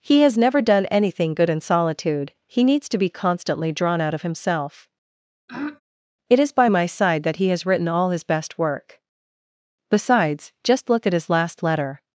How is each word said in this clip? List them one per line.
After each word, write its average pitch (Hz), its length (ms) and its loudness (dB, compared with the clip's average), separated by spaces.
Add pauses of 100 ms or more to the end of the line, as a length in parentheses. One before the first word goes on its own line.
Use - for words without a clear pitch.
He 285 200 4
has 269 120 2
never 254 280 2
done 202 240 2
anything 180 480 -2
good 170 120 2
in 160 140 -2
solitude; 160 680 -2 (160)
he - 160 0
needs 277 260 2
to 226 80 -2
be 190 100 2
constantly 170 640 -2
drawn 170 300 -2
out 156 140 -2
of 151 80 -8
himself. 165 640 -6 (1400)
It 247 120 4
is 285 100 0
by 247 180 2
my 175 200 2
side 170 340 0
that 160 140 -4
he 185 140 0
has 180 180 -2
written 175 200 0
all 175 220 0
his 170 140 -4
best - 340 -4
work. - 420 -4 (920)
Besides, 202 600 0 (120)
just 247 260 2
look 233 160 0
at 185 80 2
his 165 160 -2
last 165 320 -2
letter.' 147 400 -2 (160)